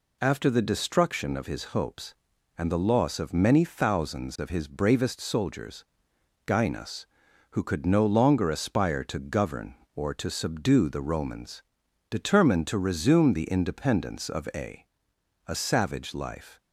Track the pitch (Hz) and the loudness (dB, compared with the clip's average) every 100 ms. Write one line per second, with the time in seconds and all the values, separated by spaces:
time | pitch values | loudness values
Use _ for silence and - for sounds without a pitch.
0 | _ _ 131 139 147 120 104 98 - - | _ _ 0 2 2 2 2 -2 0 2
1 | 175 - 73 67 - 69 - 113 69 - | 2 0 -4 -4 -6 -8 -4 -4 -4 -8
2 | - _ _ _ _ - 85 85 98 120 | -18 _ _ _ _ -6 -2 0 2 2
3 | 78 - 78 85 101 147 170 - 120 95 | 0 -4 -2 2 6 6 4 0 0 0
4 | 73 71 65 - 76 87 73 71 101 127 | -2 -6 -10 -8 -6 -4 -6 0 2 4
5 | 123 - - 127 87 - 53 - _ _ | 0 -4 -4 -2 -2 -6 -14 -16 _ _
6 | _ _ _ _ - 104 104 57 55 - | _ _ _ _ 0 2 2 -2 -10 -14
7 | - _ _ _ _ - - 85 78 101 | -16 _ _ _ _ -4 -2 -2 2 4
8 | 107 107 131 139 87 76 - - 92 71 | 4 4 4 4 2 -2 -2 0 0 -2
9 | 65 80 69 104 98 64 52 - _ - | -6 -10 -2 0 0 -2 -10 -16 _ -6
10 | 73 69 90 - 87 82 78 135 78 71 | -6 -6 -8 -6 -6 -4 2 4 4 -2
11 | 69 80 69 58 - - _ _ _ _ | -2 -2 -4 -8 -14 -18 _ _ _ _
12 | _ 113 - 202 165 85 80 107 92 85 | _ -6 2 6 6 4 0 -2 -2 0
13 | 95 165 147 80 - 92 87 - 139 101 | 4 6 6 2 0 0 0 -2 0 0
14 | 64 57 - 76 73 76 58 - _ _ | -2 -10 -8 -8 -6 -8 -10 -12 _ _
15 | _ _ _ _ - 82 - 139 92 67 | _ _ _ _ -8 -6 0 0 0 -4
16 | 65 73 67 55 - - _ | -8 -8 -8 -10 -18 -20 _